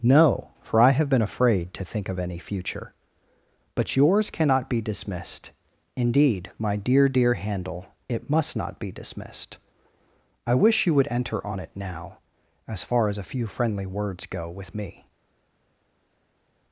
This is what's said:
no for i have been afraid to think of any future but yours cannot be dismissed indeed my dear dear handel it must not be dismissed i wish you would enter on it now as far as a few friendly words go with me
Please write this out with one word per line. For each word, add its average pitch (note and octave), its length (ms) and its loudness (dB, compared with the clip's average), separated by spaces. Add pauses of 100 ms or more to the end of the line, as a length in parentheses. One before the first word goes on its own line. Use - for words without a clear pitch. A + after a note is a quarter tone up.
no C3+ 480 4 (100)
for A2 200 2
i B2+ 100 8
have C#3 180 0
been C3 120 4
afraid G2+ 540 2
to F#2+ 100 -6
think - 240 -6
of F#2 80 -4
any F2 220 -4
future - 560 -8 (800)
but - 200 -2
yours F3+ 360 4
cannot C3+ 360 2
be A#2 140 0
dismissed G2+ 720 -6 (440)
indeed A#2+ 640 2
my G#2+ 180 -2
dear B2+ 320 4
dear B2 280 2
handel F2+ 580 -6 (160)
it A#2+ 200 -4
must D3+ 280 0
not F2 220 -6
be G2+ 120 -6
dismissed - 680 -10 (880)
i B2 80 2
wish G3+ 320 2
you D#3+ 80 2
would C3+ 160 4
enter A#2+ 340 -4
on G2+ 140 -6
it F2 160 -10
now F#2 420 -8 (500)
as A2 160 -6
far A#2 260 0
as G2+ 100 -4
a F#2+ 120 -10
few B2 160 -4
friendly G#2 400 -2
words G2 400 -6
go E2+ 240 -6
with F#2+ 240 -12
me G#2 320 -8 (1700)